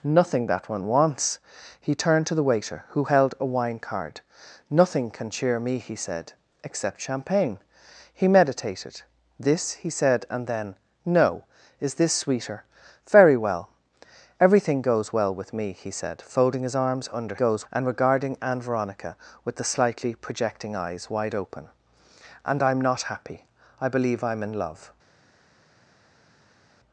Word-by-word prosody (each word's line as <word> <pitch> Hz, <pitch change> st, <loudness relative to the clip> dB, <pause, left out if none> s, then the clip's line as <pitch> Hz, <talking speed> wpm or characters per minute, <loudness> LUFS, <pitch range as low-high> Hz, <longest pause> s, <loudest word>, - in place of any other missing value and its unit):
"Nothing 150 Hz, -5 st, +3 dB
that 90 Hz, +2 st, -2 dB
one 105 Hz, -3 st, -5 dB
wants." 145 Hz, +4 st, +3 dB, 0.4 s
He 150 Hz, -, -1 dB
turned 160 Hz, +1 st, +3 dB
to 165 Hz, -, -1 dB
the 155 Hz, -2 st, +2 dB
waiter, 110 Hz, -6 st, -1 dB
who 145 Hz, -, 0 dB
held 135 Hz, -2 st, +4 dB
a -, -, -1 dB
wine 120 Hz, -3 st, -2 dB
card. -, -, -8 dB, 0.5 s
"Nothing 150 Hz, -7 st, +3 dB
can 110 Hz, +2 st, -9 dB
cheer 120 Hz, +2 st, -1 dB
me," 125 Hz, +2 st, -2 dB
he 110 Hz, -1 st, -10 dB
said, 85 Hz, -5 st, -7 dB, 0.3 s
"except -, -, -6 dB
champagne." 135 Hz, +10 st, -1 dB, 0.5 s
He 190 Hz, -, +2 dB
meditated. 170 Hz, -, +3 dB, 0.4 s
"This," 150 Hz, +5 st, +1 dB
he 170 Hz, -, -8 dB
said, 135 Hz, -7 st, +2 dB
and 125 Hz, +1 st, -5 dB
then: 110 Hz, -5 st, -5 dB, 0.3 s
"No! 175 Hz, -1 st, +3 dB, 0.3 s
Is 140 Hz, -2 st, -3 dB
this 165 Hz, +2 st, +3 dB
sweeter? 130 Hz, -5 st, -2 dB, 0.5 s
Very 190 Hz, -10 st, +10 dB
well." 100 Hz, -7 st, -3 dB, 0.7 s
"Everything 180 Hz, -7 st, +6 dB
goes 115 Hz, -4 st, 0 dB
well 105 Hz, -4 st, +1 dB
with 95 Hz, +3 st, -11 dB
me," 105 Hz, -3 st, -5 dB
he 95 Hz, -, -13 dB
said, 95 Hz, -, -7 dB
folding 130 Hz, 0 st, +1 dB
his 130 Hz, +1 st, -4 dB
arms 130 Hz, -1 st, -1 dB
under 110 Hz, -4 st, -6 dB
goes 110 Hz, +1 st, 0 dB
and 130 Hz, -, -2 dB
regarding 130 Hz, +1 st, +1 dB
Ann 125 Hz, -1 st, -2 dB
Veronica 110 Hz, -5 st, -5 dB, 0.3 s
with -, -, -6 dB
the -, -, -7 dB
slightly 120 Hz, 0 st, 0 dB
projecting 110 Hz, -1 st, -6 dB
eyes 90 Hz, -1 st, -7 dB
wide 110 Hz, 0 st, -3 dB
open. 95 Hz, -, -7 dB, 0.8 s
"And 140 Hz, +1 st, -1 dB
I'm 130 Hz, -1 st, +3 dB
not 130 Hz, -1 st, 0 dB
happy. -, -, -14 dB, 0.3 s
I 130 Hz, -, 0 dB
believe 125 Hz, -2 st, 0 dB
I'm 115 Hz, -3 st, -2 dB
in 105 Hz, +1 st, -6 dB
love." 100 Hz, -7 st, -8 dB
125 Hz, 150 wpm, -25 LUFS, 110-140 Hz, 0.8 s, Very